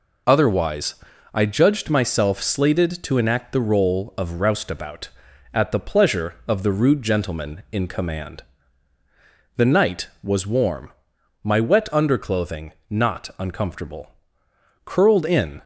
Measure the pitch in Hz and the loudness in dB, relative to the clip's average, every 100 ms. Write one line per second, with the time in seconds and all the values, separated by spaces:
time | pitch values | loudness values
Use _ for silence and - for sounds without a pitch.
0 | _ _ - 143 139 92 82 76 - - | _ _ 2 4 4 2 -2 -4 -8 -12
1 | - - _ - 107 104 180 208 - 147 | -20 -20 _ 0 0 4 4 4 -2 0
2 | 120 - 101 98 - - 147 151 175 175 | 0 2 0 0 -4 0 0 2 0 -2
3 | - 131 110 123 - 131 110 104 95 92 | -2 0 2 -2 -2 -2 2 2 2 0
4 | 98 - 87 85 101 104 - 78 76 80 | -4 -6 -6 0 0 0 -6 -10 -10 -14
5 | - - - - - 117 107 110 - 202 | -18 -20 -20 -20 -6 -2 0 -2 0 2
6 | 202 92 82 - - 104 101 98 123 147 | 4 2 -6 -8 -4 -2 0 2 2 2
7 | 110 107 98 82 76 80 - 104 90 - | 2 0 0 -6 -8 -12 -8 -4 -4 -4
8 | 87 78 76 76 - _ _ _ _ _ | -4 -6 -10 -16 -20 _ _ _ _ _
9 | _ _ _ _ _ - 120 170 127 90 | _ _ _ _ _ 0 2 4 2 -4
10 | - _ 98 98 95 120 107 73 71 _ | -12 _ -2 -2 0 0 0 -2 -12 _
11 | _ _ _ _ 107 107 113 208 - 151 | _ _ _ _ 0 0 4 2 2 0
12 | 151 127 - 92 85 78 78 _ _ 104 | 0 -2 -2 -4 -4 -8 -12 _ _ -2
13 | 117 90 - - 92 - 98 - 76 78 | -2 -2 -14 -8 -8 -4 -6 -6 -12 -12
14 | 69 _ _ _ _ _ _ _ - - | -16 _ _ _ _ _ _ _ -4 4
15 | 208 208 156 170 80 71 | 4 4 2 0 0 -8